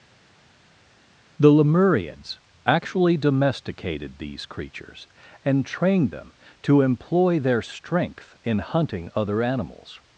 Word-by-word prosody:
The 150 0 +8
Lemurians 155 - +2 0.3
actually 170 +2 +2
domesticated 120 - -2
these 75 -3 -11
creatures, - - -14 0.4
and 135 -2 +1
trained 175 - 0
them - - -16 0.3
to 145 -1 +5
employ 165 +7 +1
their 125 -4 +1
strength 105 - -6
in 110 -3 -1
hunting 105 - -4
other 105 +1 -1
animals. 120 -5 -6
135 Hz, 100 wpm, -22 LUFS, 110-160 Hz, 0.4 s, The